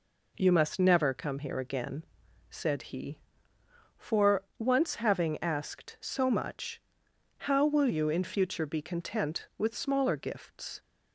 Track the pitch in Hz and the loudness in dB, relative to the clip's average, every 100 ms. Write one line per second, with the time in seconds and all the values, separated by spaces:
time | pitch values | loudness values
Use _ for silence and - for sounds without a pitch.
0 | _ _ _ - 185 170 151 - 185 175 | _ _ _ 0 4 4 2 2 4 6
1 | 147 131 156 139 147 131 131 135 139 147 | 4 0 -4 -4 -4 -4 -2 -4 -4 -6
2 | - _ _ - _ - 160 143 - 131 | -10 _ _ -20 _ -4 -2 -2 -6 -8
3 | 139 156 _ _ _ _ _ _ _ _ | -8 -12 _ _ _ _ _ _ _ _
4 | - 214 202 202 _ _ 226 254 330 - | -2 4 4 4 _ _ 2 2 2 0
5 | 220 185 165 151 170 147 - - - - | 0 2 0 0 -2 -2 -4 -14 -16 -14
6 | - - 262 190 - - - - _ _ | -8 0 2 2 -2 -8 -12 -12 _ _
7 | _ _ _ _ - 277 294 294 277 160 | _ _ _ _ 0 2 4 4 2 2
8 | 151 165 185 - 190 - 151 156 - 170 | 2 0 0 0 0 0 -2 -4 -4 -6
9 | - 226 151 170 - - 220 - - 277 | -4 -2 -2 -4 -12 -2 -2 -2 -2 0
10 | 262 147 - - - - - - _ _ | 2 0 -4 -8 -14 -14 -14 -14 _ _
11 | _ | _